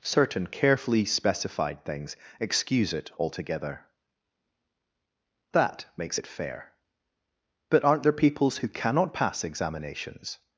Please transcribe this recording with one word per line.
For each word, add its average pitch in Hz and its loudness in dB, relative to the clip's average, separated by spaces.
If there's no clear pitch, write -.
Certain 113 0
carefully 127 2
specified - -2
things 73 -6
excuse 110 0
it 78 -6
altogether." 78 -4
"That - 0
makes 85 -4
it - -6
fair. - -10
But 156 6
aren't 143 4
there 151 6
peoples 143 4
who 117 -4
cannot 147 0
pass - -2
examinations?" 78 -6